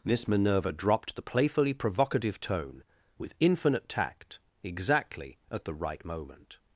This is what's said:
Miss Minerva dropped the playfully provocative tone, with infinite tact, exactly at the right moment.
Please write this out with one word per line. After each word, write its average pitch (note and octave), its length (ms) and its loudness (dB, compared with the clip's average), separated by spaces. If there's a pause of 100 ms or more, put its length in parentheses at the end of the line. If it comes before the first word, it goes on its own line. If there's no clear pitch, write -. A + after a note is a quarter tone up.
Miss A#2 240 2
Minerva G2+ 440 4
dropped G2 440 0
the - 60 -6
playfully C#3 520 0
provocative A#2 680 0
tone, C#2+ 440 -4 (360)
with - 200 -10
infinite D#3 480 2
tact, - 520 -6 (240)
exactly F#2 760 -2 (140)
at - 140 -8
the D#2+ 100 -4
right D#2 280 -6
moment. C#2+ 540 -10 (180)